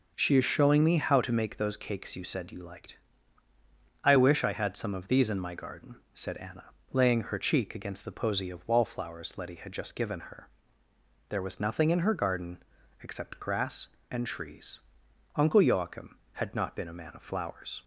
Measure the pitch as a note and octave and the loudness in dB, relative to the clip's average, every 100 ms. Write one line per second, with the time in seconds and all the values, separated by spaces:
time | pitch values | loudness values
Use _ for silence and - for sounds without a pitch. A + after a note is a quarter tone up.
0 | _ - - C3+ - - C#3+ D3 D#3 E3+ | _ -4 4 4 4 4 6 6 6 2
1 | - C3+ A#2 A2+ A2 - G#2+ - - G2+ | 4 2 4 0 0 -2 -2 -2 -4 -6
2 | - F#2+ F2+ F#2 F2 F#2+ F2 F2 - - | -6 -6 -4 -4 -6 -12 -12 -14 -18 -20
3 | _ _ _ _ _ _ _ _ _ _ | _ _ _ _ _ _ _ _ _ _
4 | C#3+ C#3 C3 D3 A2 G2 G#2 - G#2+ F#2+ | 4 6 6 4 0 -2 -2 0 -2 -4
5 | - C3 A2+ G2+ F2+ E2+ - - - A#2+ | 2 4 4 0 -4 -6 -10 -14 -16 -20
6 | _ - - - F#2 F2+ - _ _ C3 | _ -4 -4 -4 -10 -14 -20 _ _ 2
7 | B2+ A#2 G2+ G2+ - D3 G#2 G#2 G2+ F#2+ | 4 4 0 -4 2 0 0 -6 -6 -6
8 | - - A2+ G2+ F#2 F2 - A#2+ A#2 - | -8 -4 -2 -2 -4 -8 0 2 2 -4
9 | E2+ E2+ E2+ - F2 E2+ - - - - | -10 -8 -8 -8 -10 -10 -10 -6 -6 -4
10 | A2 F2 - - - _ _ _ _ _ | -4 -4 -8 -16 -20 _ _ _ _ _
11 | _ _ _ G#2 F#2 - G#2 - D#3 F3 | _ _ _ -4 -4 -2 -2 2 2 4
12 | F3+ F#3+ G2 F#2 F2 F2 _ _ _ _ | 2 0 0 0 -6 -10 _ _ _ _
13 | G2 - - - - G2+ C3 - - _ | -8 -8 -8 -8 -4 -2 -2 -4 -6 _
14 | _ A#2+ A#2+ - - - - - _ _ | _ -6 -4 -6 -10 -6 -8 -8 _ _
15 | _ _ _ - D#3 G#3 C#3+ G2 F2 - | _ _ _ 2 6 6 6 4 0 -8
16 | - - _ - G#2 A2+ F#2 - E2+ E2+ | -14 -20 _ -6 -4 -2 -4 -4 -8 -8
17 | E2 - - G2 E2+ - - - | -12 -14 -6 -4 -4 -8 -14 -12